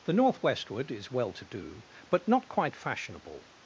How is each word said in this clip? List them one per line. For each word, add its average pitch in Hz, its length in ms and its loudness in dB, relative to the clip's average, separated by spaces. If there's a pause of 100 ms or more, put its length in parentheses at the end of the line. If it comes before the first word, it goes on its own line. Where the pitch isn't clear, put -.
The 160 80 2
northwestward 151 760 2
is 101 200 -8
well 123 220 0
to - 120 -14
do, 80 380 -10 (260)
but 180 180 2
not 240 220 2
quite 156 260 0
fashionable. 82 720 -8 (180)